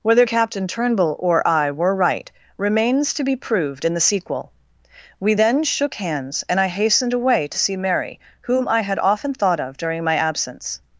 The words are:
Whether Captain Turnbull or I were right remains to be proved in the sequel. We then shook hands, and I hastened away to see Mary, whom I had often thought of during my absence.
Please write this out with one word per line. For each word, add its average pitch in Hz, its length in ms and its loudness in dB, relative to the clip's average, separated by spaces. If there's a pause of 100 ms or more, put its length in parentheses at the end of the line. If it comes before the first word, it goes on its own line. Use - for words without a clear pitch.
Whether 226 220 6
Captain 226 420 -2
Turnbull 220 520 0
or 170 280 2
I 156 220 4
were 165 260 0
right 160 360 0 (260)
remains 220 560 0
to 302 100 -4
be 269 120 0
proved 160 500 -2
in 165 80 2
the 170 60 -2
sequel. 156 520 -2 (680)
We 214 160 2
then 233 320 2
shook - 300 -2
hands, 147 540 -6
and 185 120 0
I 190 80 0
hastened 214 480 0
away 240 320 0
to - 100 -8
see 196 200 -2
Mary, 185 420 -4 (220)
whom 254 260 -2
I 226 140 0
had 196 180 -2
often 214 360 0
thought 180 280 0
of 135 160 -8
during 165 260 -4
my 160 140 2
absence. - 640 -4 (180)